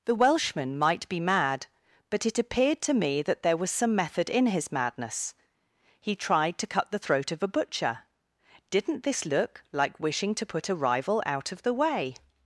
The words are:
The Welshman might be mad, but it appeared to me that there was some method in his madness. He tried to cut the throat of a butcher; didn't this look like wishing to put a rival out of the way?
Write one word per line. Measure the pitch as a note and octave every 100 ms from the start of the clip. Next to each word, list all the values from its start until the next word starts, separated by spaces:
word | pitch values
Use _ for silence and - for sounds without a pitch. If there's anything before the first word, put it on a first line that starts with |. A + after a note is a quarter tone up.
The | -
Welshman | A3+ B3 D#4 - D#3+ C3 C#3
might | D3+ E3+ -
be | F3
mad, | E3+ F#3+ C#3 C3+ - _ _ _ _
but | G#3
it | A3+ -
appeared | A#3 - C4+ D#4
to | -
me | C4 D3+ C#3+
that | D3 -
there | E3+
was | E3 F3+
some | - A#3
method | G#3 E3 - E3+
in | A#3+ B3
his | F#3+ -
madness. | C#3+ B2 - A#2 - - - _ _ _ _ _ _
He | -
tried | G3+ - E3 D#3 F3
to | -
cut | F#3+ -
the | G#3
throat | - C#3 C3+
of | D#3+
a | G3
butcher; | G3+ - - C3+ A#2 _ _ _ _ _ - _
didn't | F#3+ - D#4
this | C#4+ C4
look | E3 D3 - - _
like | C#3+ C#3+ -
wishing | D#3 D3 G3+
to | G#3+
put | A3 E3 -
a |
rival | F3+ C3 B2 C3+ A3
out | - C#3 -
of | F#3
the | A#3+
way? | B3 D#4 B3+ C3 B2+ _ _